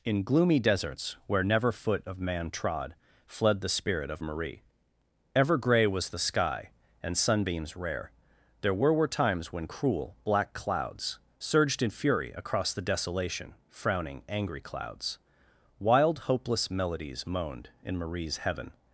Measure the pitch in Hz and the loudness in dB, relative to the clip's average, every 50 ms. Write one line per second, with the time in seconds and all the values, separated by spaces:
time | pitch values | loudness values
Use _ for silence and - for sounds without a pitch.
0 | _ 120 107 101 98 - 127 156 175 180 165 135 107 113 101 92 - 78 65 - | _ 0 0 0 2 2 4 4 6 6 4 4 6 4 2 2 0 -6 -8 -8
1 | - - - - _ - 104 95 92 98 110 110 117 120 107 - - 113 101 90 | -10 -12 -12 -12 _ 0 2 2 4 4 4 4 4 2 0 0 0 0 0 0
2 | - 92 92 92 92 90 90 85 85 80 - - - 95 82 73 67 65 - _ | -2 -8 -6 -4 -2 -2 -2 -2 -4 -4 -6 -4 -4 -2 -2 -2 -6 -8 -10 _
3 | _ _ _ _ _ - - - 110 107 107 95 95 92 - - - 107 92 80 | _ _ _ _ _ -20 -4 2 4 4 4 2 0 -4 -4 -2 -2 -2 -2 -2
4 | 71 71 78 80 80 78 76 80 82 71 - - _ _ _ _ _ _ _ _ | -2 -4 -6 -6 -6 -6 -4 -4 -6 -6 -8 -12 _ _ _ _ _ _ _ _
5 | _ _ _ _ _ _ _ 135 135 147 170 139 113 123 120 117 110 104 95 92 | _ _ _ _ _ _ _ 2 4 4 2 2 4 4 6 6 6 4 2 0
6 | 87 - - 87 - - - 110 90 78 65 50 - - _ _ _ _ _ _ | -2 -4 -6 -4 -4 -2 0 2 0 0 0 -6 -10 -14 _ _ _ _ _ _
7 | - 85 87 - - - 113 107 101 92 87 82 78 76 - 87 90 85 76 58 | -6 -4 -2 0 2 2 2 2 2 0 -2 -4 -4 -8 -8 -8 -6 -6 -6 -6
8 | - - _ _ _ _ _ _ _ _ _ _ - 101 95 95 127 151 160 156 | -8 -12 _ _ _ _ _ _ _ _ _ _ 0 0 2 4 4 4 4 4
9 | 160 147 - - 139 110 92 85 80 - - 85 80 80 - - - 135 101 78 | 2 0 2 2 2 2 2 0 -4 -6 -6 -6 -6 -6 -6 -2 0 0 2 0
10 | 65 - - _ _ 107 104 101 98 - _ - - 101 95 82 65 53 - - | -2 -6 -10 _ _ 2 2 2 2 0 _ -6 -2 -2 0 0 -2 -4 -8 -8
11 | - - - - _ _ _ _ - - - 156 151 139 131 - 131 107 - - | -8 -8 -8 -10 _ _ _ _ -4 4 4 4 4 4 2 0 0 -2 -2 0
12 | - 147 123 87 67 57 - - - - - 101 87 - - 104 92 98 95 - | 0 2 2 2 -2 -6 -10 -12 -6 -2 -2 -2 -2 -2 -4 -4 -2 -2 -2 -2
13 | - 90 87 95 92 87 - - - - - _ _ _ - - - 113 98 90 | -2 -4 -2 -2 -2 -2 -4 -8 -10 -12 -16 _ _ _ -20 -4 -2 0 0 0
14 | 85 71 69 - - - 104 104 104 92 80 69 - - - 67 - 57 53 - | -2 -6 -8 -12 -10 -6 -4 -2 -2 -2 -4 -8 -10 -10 -8 -8 -8 -8 -10 -8
15 | - - - _ _ _ _ _ _ _ _ _ _ _ _ _ 98 107 120 135 | -10 -10 -10 _ _ _ _ _ _ _ _ _ _ _ _ _ 4 4 6 6
16 | 151 165 160 147 - - 131 123 - 120 117 - - - 95 95 92 87 85 78 | 6 4 2 -2 0 0 0 0 0 -2 -2 -2 -2 -4 -2 -2 -2 -2 -2 -4
17 | 78 71 64 65 - 92 90 90 85 76 65 60 - - _ _ - - 92 87 | -6 -8 -10 -10 -6 -4 -2 -2 -2 -4 -6 -10 -14 -18 _ _ -8 -6 -4 -4
18 | 82 80 85 87 82 78 73 - - 98 85 - 62 - - _ _ _ | -4 -4 -4 -4 -4 -6 -6 -4 -2 -4 -4 -4 -8 -12 -14 _ _ _